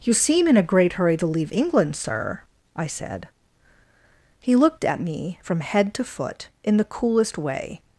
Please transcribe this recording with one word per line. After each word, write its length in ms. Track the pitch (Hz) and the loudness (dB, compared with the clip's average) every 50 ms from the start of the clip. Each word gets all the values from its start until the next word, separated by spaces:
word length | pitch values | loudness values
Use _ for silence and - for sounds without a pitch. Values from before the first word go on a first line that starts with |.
| - | 2
"You 100 | 240 226 | 2 2
seem 340 | - - - 311 349 339 | 2 2 2 2 4 6
in 100 | 330 269 | 6 6
a 60 | 214 175 | 4 4
great 300 | - 196 185 180 175 - | 4 4 4 4 4 2
hurry 240 | - 180 170 165 | 0 0 0 2
to 80 | 160 175 | 0 0
leave 240 | 165 156 165 156 151 | -2 0 -2 -2 -2
England, 440 | - 196 294 349 320 240 160 147 151 | -2 -2 -2 2 2 2 2 2 -4
sir," 460 | - - - 110 110 - - - - _ _ _ _ _ _ _ | -6 -6 -6 -6 -6 -6 -8 -8 -10 _ _ _ _ _ _ _
I 120 | - 165 | -8 -8
said. 400 | 143 - - - - - 92 - - _ _ _ _ _ _ _ _ _ _ _ _ _ _ _ _ _ _ _ _ _ _ | -8 -8 -10 -10 -10 -10 -12 -12 -16 _ _ _ _ _ _ _ _ _ _ _ _ _ _ _ _ _ _ _ _ _ _
He 160 | - 254 247 | -2 2 4
looked 280 | 247 294 320 320 - - | 4 4 4 2 0 -2
at 160 | - 147 - | -2 -2 -2
me 380 | 175 170 156 - - 175 175 _ | -4 -6 -6 -6 -8 -10 -10 _
from 180 | _ - 180 165 | _ -4 -4 -2
head 340 | 139 - - 208 202 202 - | -2 0 2 2 2 2 -2
to 80 | - 247 | -6 -8
foot 440 | - - - 139 - - - - - _ _ - | -8 -8 -8 -8 -8 -8 -14 -20 -20 _ _ -2
in 140 | 220 208 | 0 2
the 80 | 214 214 | 2 0
coolest 520 | _ - - - 233 226 226 220 220 - | _ -4 -2 -2 2 2 2 0 0 -4
way. 440 | - 151 143 135 139 - - - - _ _ _ | -6 -6 -4 -4 -6 -8 -10 -14 -18 _ _ _